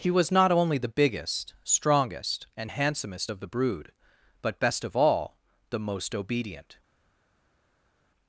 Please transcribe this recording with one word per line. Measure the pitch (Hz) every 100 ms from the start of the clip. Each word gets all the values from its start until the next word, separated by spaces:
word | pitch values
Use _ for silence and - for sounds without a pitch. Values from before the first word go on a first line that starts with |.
He | 180
was | 180 165
not | 185 185
only | 175 170 143
the | 120 127
biggest, | 143 98 78 - - -
strongest, | - - 151 143 123 73 - - - -
and | 110
handsomest | 131 143 147 110 90 -
of | 98
the | 95
brood, | 120 131 85 - _ _ _ _ _
but | 113 -
best | 120 -
of | 107
all, | 120 151 95 73 _ _ _ _
the | 110
most | 104 98 -
obedient. | 107 101 120 110 78 - - _ _ _ _ _ _ _ _ _ _ _ _ _ _